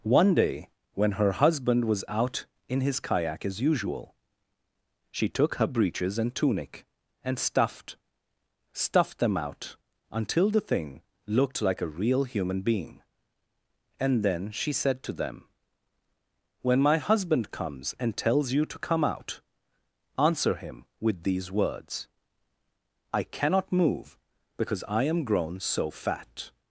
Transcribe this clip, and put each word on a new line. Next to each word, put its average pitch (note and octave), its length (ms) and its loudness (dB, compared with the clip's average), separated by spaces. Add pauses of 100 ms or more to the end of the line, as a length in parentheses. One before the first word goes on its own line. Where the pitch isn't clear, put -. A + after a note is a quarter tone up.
One E3 300 6
day E2+ 360 2 (260)
when G#2 260 2
her G2+ 100 4
husband B2 540 2
was G#2+ 220 0
out A2+ 400 -2 (200)
in C3 140 -2
his C3+ 180 -2
kayak E2 460 -2
as G2 160 -4
usual, G2 540 -2 (960)
she - 180 -2
took - 260 2
her - 120 2
breeches G2+ 500 0
and A#2 160 -2
tunic, G#2 520 -2 (380)
and B2+ 140 -4
stuffed - 600 -2 (760)
stuffed - 460 0
them G#2+ 180 2
out - 380 -8 (360)
until D#3+ 380 2
the G#3 140 2
thing D#2 380 -4 (260)
looked B2+ 340 0
like F#2+ 200 2
a D#2+ 140 -4
real B2 280 0
human F#2+ 400 -2
being, A2 400 -2 (960)
and C3 240 2
then F#2+ 260 0
she C#3 240 -6
said C3 300 -2
to G#2 100 -6
them: C#2+ 320 -6 (1160)
"When B2+ 180 4
my D3 160 4
husband D#3+ 540 0
comes C#2+ 480 -6
and A#2 180 -2
tells B2+ 340 2
you D3 220 2
to - 140 -10
come E3 160 0
out, - 380 -4 (760)
answer C#3+ 380 2
him C2+ 300 -12 (140)
with G#2+ 220 0
these F#2 300 -2
words: F2 580 -4 (1040)
I G#2+ 80 0
cannot F3 500 -2
move B2+ 460 0 (400)
because G#2+ 300 -2
I A2 160 0
am D#3+ 220 0
grown F#2 340 0
so D#2+ 320 -2
fat. - 580 -8 (220)